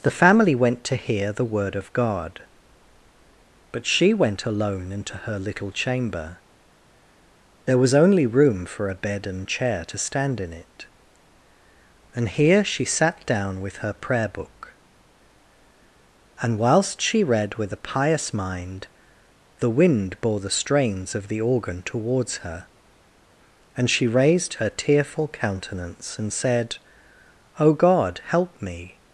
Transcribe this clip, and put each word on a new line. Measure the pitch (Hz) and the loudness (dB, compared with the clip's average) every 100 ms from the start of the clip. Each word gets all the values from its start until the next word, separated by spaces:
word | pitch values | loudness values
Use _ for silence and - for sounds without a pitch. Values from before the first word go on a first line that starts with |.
The | 143 | -2
family | - 180 214 208 | 4 6 6 4
went | 127 123 120 | 4 2 2
to | - | -4
hear | 131 - 107 101 | -6 -2 -2 -2
the | 104 | -2
word | 120 107 98 | -2 0 -2
of | 98 - | -6 -4
God; | - 117 95 80 - - _ _ _ _ _ _ _ _ _ _ _ _ | -2 0 -2 -6 -14 -20 _ _ _ _ _ _ _ _ _ _ _ _
but | 117 | -8
she | - - 180 | -2 4 4
went | 220 131 98 | 4 2 0
alone | 120 104 104 95 92 | -2 -2 -2 -4 -6
into | 101 101 | -8 -10
her | 101 - 104 | -10 -8 -6
little | 98 - 101 | -6 -8 -8
chamber; | - - 127 120 87 78 90 _ _ _ _ _ _ _ _ _ _ _ _ | -6 -4 -2 -2 -4 -8 -14 _ _ _ _ _ _ _ _ _ _ _ _
there | - 127 | 0 4
was | 131 | 6
only | 143 180 190 | 6 6 6
room | 123 120 147 95 | 4 6 4 4
for | 90 - 101 | -6 -6 -6
a | |
bed | 95 107 101 101 | -4 -4 -4 -6
and | 92 92 | -8 -8
chair | - 127 95 | -4 -2 -2
to | - 104 | -6 -8
stand | - 139 139 117 | -4 -2 -2 -4
in | 87 | -8
it; | 82 - - - _ _ _ _ _ _ _ _ _ _ _ _ | -10 -18 -20 -20 _ _ _ _ _ _ _ _ _ _ _ _
and | 120 113 | -6 -4
here | - 151 196 | 2 4 4
she | 196 - | 2 -4
sat | 127 - 160 - - | -4 2 0 0 -4
down | 113 98 95 | -2 -2 -6
with | 98 - | -8 -6
her | 104 | -8
Prayer | - - 123 107 | -8 -2 -2 -2
Book; | - - _ - _ _ _ _ _ _ _ _ _ _ _ _ _ _ _ _ - | -6 -12 _ -20 _ _ _ _ _ _ _ _ _ _ _ _ _ _ _ _ -6
and | 120 107 | -2 2
whilst | 117 170 196 - | 4 4 2 -4
she | - 226 | -2 0
read | 175 113 104 - | 2 2 0 -4
with | 101 | -6
a | 107 - | -6 -6
pious | 135 143 156 - | -2 0 0 -2
mind, | 107 95 90 90 95 - _ _ _ _ _ _ _ | -4 -4 -6 -8 -12 -14 _ _ _ _ _ _ _
the | 120 | 0
wind | 117 180 120 92 92 | 4 4 4 -2 -2
bore | 117 104 | -2 -2
the | 98 | -2
strains | - - 143 123 95 90 | -6 0 0 0 -2 -6
of | 107 101 | -8 -6
the | 110 | -4
organ | 113 127 - 87 | 0 0 -2 -8
towards | - 120 110 127 117 - | -8 -6 -2 -2 -2 -6
her, | 87 82 - _ _ _ _ _ _ _ _ _ _ - | -10 -12 -16 _ _ _ _ _ _ _ _ _ _ -2
and | 123 | 0
she | - 123 | 2 2
raised | 120 139 175 - | 4 4 4 -2
her | - 107 | -4 -4
tearful | - - 147 143 - 151 | -2 2 2 2 -4 -6
countenance, | - 110 95 - 92 87 82 - - | -4 -4 -4 -8 -10 -10 -12 -12 -8
and | 107 | -6
said, | - 127 120 117 - _ _ _ _ - _ _ - | -2 0 0 -2 -10 _ _ _ _ -20 _ _ 2
"O | 156 | 4
God, | 147 175 180 95 90 | 6 4 6 2 -4
help | - 170 180 - | -2 0 0 -6
me!" | 98 85 92 _ _ | -10 -10 -16 _ _